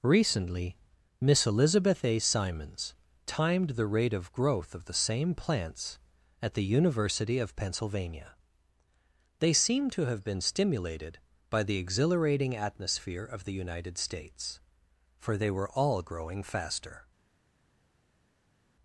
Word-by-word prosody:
Recently 90 - +3 0.4
Miss 140 +2 +7
Elizabeth 160 - +4
A. 115 -3 +3
Simons 90 -9 0 0.3
timed 170 +1 +1
the 115 -4 -1
rate 110 +2 +1
of 90 -2 -8
growth 135 0 0
of 90 -1 -12
the 85 - -9
same 150 +11 +2
plants 85 - -4 0.4
at - - -4
the 105 - 0
University 115 - +2
of 115 -7 -3
Pennsylvania. 95 -4 -5 1.0
They 160 +1 +4
seem 255 - +5
to 175 -8 -1
have 115 -7 -3
been 100 -3 -4
stimulated 90 - -1 0.3
by 110 - +3
the 105 -1 -1
exhilarating 140 - +2
atmosphere 100 -2 -3
of 115 -6 -11
the 100 - -6
United 90 -1 -7
States, 60 0 -6 0.6
for 110 - -2
they 105 0 0
were 95 0 -3
all 135 -3 +1
growing 85 +3 -8
faster. 95 - -6
105 Hz, 125 wpm, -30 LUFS, 90-140 Hz, 1.0 s, Miss